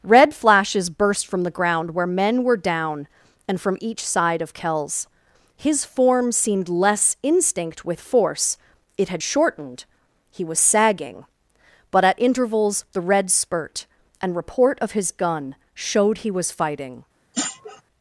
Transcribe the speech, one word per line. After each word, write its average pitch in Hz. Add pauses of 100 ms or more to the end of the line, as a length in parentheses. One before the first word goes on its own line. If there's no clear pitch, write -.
Red 254
flashes 202
burst 202
from 180
the 175
ground 170
where 175
men 202
were 240
down, 160 (400)
and 190
from 190
each 226
side 170
of 160
Kells. 156 (480)
His 294
form 254
seemed 196
less 196
instinct 262
with 170
force; - (400)
it 190
had 175
shortened; 151 (460)
he 180
was 160
sagging. 190 (680)
But 185
at 190
intervals 226
the 185
red 196
spurt - (340)
and 180
report 254
of 214
his 196
gun 156 (180)
showed 208
he 220
was 180
fighting. 139 (960)